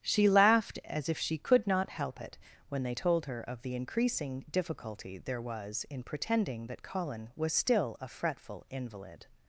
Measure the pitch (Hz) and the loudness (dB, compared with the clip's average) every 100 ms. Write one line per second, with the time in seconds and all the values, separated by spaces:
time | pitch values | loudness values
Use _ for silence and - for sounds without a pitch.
0 | - - 208 196 208 226 - - - 151 | 0 4 8 10 8 8 2 -12 -4 -4
1 | 147 160 - 160 - 247 202 190 190 - | -2 -2 -2 -4 4 4 6 0 0 -4
2 | 135 - - - - - - 139 127 120 | -4 -4 -10 -12 -20 -20 -6 -2 -2 0
3 | 180 170 143 120 - 123 131 123 127 - | 2 2 0 -6 -6 -6 -4 -4 -2 0
4 | 240 - 139 131 - 185 175 160 113 107 | 0 0 -4 -6 -2 -2 -2 -6 -6 -8
5 | 95 95 80 123 120 113 104 107 - 139 | -8 -8 -6 -6 -4 -6 -6 -8 -8 -8
6 | - 147 - 226 170 117 117 120 - 190 | -6 -8 0 0 0 -4 -8 -10 -6 -6
7 | 165 110 113 151 160 - - 226 123 - | -4 -6 -10 -4 -2 0 2 2 2 -4
8 | 131 - 165 139 - 98 - 131 123 104 | -10 -4 -4 -4 -10 -12 -8 -8 -6 -8
9 | 92 82 - - | -12 -14 -18 -20